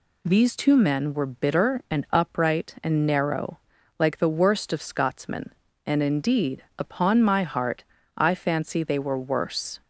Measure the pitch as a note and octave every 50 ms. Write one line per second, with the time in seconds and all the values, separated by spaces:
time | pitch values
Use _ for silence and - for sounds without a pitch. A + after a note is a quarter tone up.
0 | _ _ _ _ _ E3+ F3+ G#3+ A#3+ A#3+ - - - C#4 C#4+ C4+ G#3 D3 C#3 C3+
1 | C#3 D3 C#3 D3 C#3+ C3+ B2 _ - C#3+ D3 E3 G3+ B3+ C4+ B3+ - _ D#3+ D3
2 | C#3 _ - E3 E3+ _ - - E3 D#3+ D#3 D#3+ - - - - - D#3+ D#3 D3+
3 | D3+ D3+ D3 C#3+ C#3+ D3 C#3 B2+ - - E3 - _ _ _ _ _ _ _ _
4 | D#3+ D#3+ D3+ _ E3+ D#3+ D#3 D#3+ F3+ G3 G#3+ G3+ - - E3 D#3 - - - -
5 | C#3 C3 - - - - - - - - _ _ _ _ _ _ _ - D3+ D3
6 | D3 C#3+ D3 D3 C#3+ A#3 B3+ B3 F3 C3 C3 - - _ _ - - _ - -
7 | F3+ F#3+ A3 A#3+ A3+ G#3 G3 G3 F#3 D3 - B2+ B2 B2 - - _ _ _ _
8 | _ _ _ - - E3 F#3 - - F3+ E3 D#3+ D#3+ - - E3 D#3+ - D3 C#3
9 | C#3 C#3+ C3+ C3 C3 B2+ C3+ B2 - - - - - - - - _